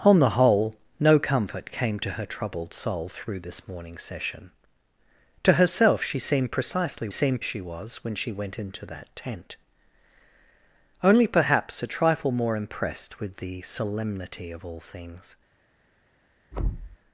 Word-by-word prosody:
On 205 Hz, -1 st, +10 dB
the 135 Hz, -8 st, +6 dB
whole, 110 Hz, -3 st, +4 dB, 0.2 s
no 155 Hz, 0 st, +8 dB
comfort 130 Hz, -9 st, -2 dB
came 110 Hz, -5 st, -2 dB
to -, -, -3 dB
her -, -, -5 dB
troubled 85 Hz, 0 st, -7 dB
soul 90 Hz, -6 st, -3 dB
through 100 Hz, 0 st, -8 dB
this 90 Hz, 0 st, -7 dB
morning 85 Hz, -2 st, -11 dB
session. -, -, -7 dB, 0.9 s
To -, -, +8 dB
herself 185 Hz, +5 st, +5 dB
she 135 Hz, -, -1 dB
seemed 130 Hz, -2 st, +1 dB
precisely 140 Hz, -, -2 dB
seemed 130 Hz, +3 st, +1 dB
she -, -, -4 dB
was 90 Hz, +5 st, -9 dB
when 115 Hz, -2 st, -6 dB
she 115 Hz, +4 st, -3 dB
went 100 Hz, -1 st, -7 dB
into 100 Hz, -4 st, -8 dB
that -, -, -14 dB
tent, -, -, -9 dB, 1.5 s
only 220 Hz, +5 st, +8 dB
perhaps 150 Hz, -7 st, +2 dB
a -, -, -2 dB
trifle 160 Hz, -4 st, +2 dB
more 120 Hz, -2 st, 0 dB
impressed 105 Hz, -1 st, -5 dB
with 100 Hz, -2 st, -8 dB
the 90 Hz, 0 st, -9 dB
solemnity 100 Hz, -5 st, -4 dB
of 85 Hz, 0 st, -13 dB
all 85 Hz, -2 st, -10 dB
things. 85 Hz, +1 st, -14 dB
110 Hz, 140 wpm, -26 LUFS, 95-140 Hz, 1.5 s, On